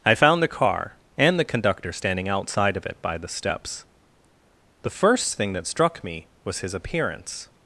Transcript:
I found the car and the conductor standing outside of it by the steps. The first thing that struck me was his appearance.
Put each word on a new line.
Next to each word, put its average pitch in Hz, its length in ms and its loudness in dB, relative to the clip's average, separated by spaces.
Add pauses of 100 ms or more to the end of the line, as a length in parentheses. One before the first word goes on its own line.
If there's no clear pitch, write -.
I 113 120 6
found 165 260 6
the 160 60 2
car 87 500 -2 (180)
and 170 240 4
the 156 60 0
conductor 101 460 0
standing 92 360 -4
outside 98 480 0
of 95 120 -6
it - 160 -10
by 82 160 -4
the 85 80 -10
steps. - 580 -6 (960)
The - 80 -4
first - 480 2
thing 101 160 0
that 90 140 -6
struck - 360 0
me 82 240 -10 (160)
was - 160 -6
his 95 140 -6
appearance. - 760 -8 (140)